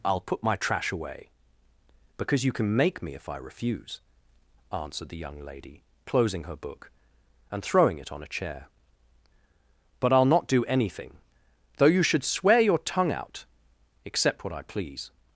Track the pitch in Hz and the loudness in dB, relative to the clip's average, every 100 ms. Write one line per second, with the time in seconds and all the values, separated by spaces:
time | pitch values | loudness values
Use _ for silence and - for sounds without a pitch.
0 | 98 95 - - 110 98 - 98 - 87 | 0 -2 -2 -2 0 0 -2 -2 -2 -6
1 | 73 69 - _ _ _ _ _ _ _ | -8 -12 -18 _ _ _ _ _ _ _
2 | _ - - 139 131 - 107 110 170 - | _ -10 -2 0 0 0 0 2 2 0
3 | 82 67 - 71 65 - 120 85 - - | -10 -10 -10 -10 -12 -6 -4 -4 -8 -18
4 | _ _ _ _ _ _ _ 92 73 - | _ _ _ _ _ _ _ -8 -8 -10
5 | 80 80 76 73 69 69 67 69 _ _ | -10 -10 -10 -12 -14 -14 -16 -20 _ _
6 | - 131 117 92 78 76 73 69 - _ | 0 2 2 0 -8 -10 -10 -12 -18 _
7 | _ _ _ _ _ - - 190 143 78 | _ _ _ _ _ -8 2 4 4 2
8 | - 73 71 - 85 69 69 _ _ _ | -10 -12 -10 -8 -8 -8 -14 _ _ _
9 | _ _ _ _ _ _ _ _ _ _ | _ _ _ _ _ _ _ _ _ _
10 | 123 131 131 165 - 131 117 131 104 - | 4 6 6 4 4 2 2 0 0 -4
11 | 64 - _ _ _ _ _ - 143 185 | -14 -18 _ _ _ _ _ 4 6 6
12 | 165 147 - - 190 240 226 170 - - | 2 0 -2 0 4 6 4 2 0 -2
13 | 180 73 - - - _ _ _ _ _ | 0 -2 -6 -14 -20 _ _ _ _ _
14 | - - 147 - 95 78 73 107 80 67 | -8 0 0 0 -8 -8 -6 -6 -6 -10
15 | - _ _ | -14 _ _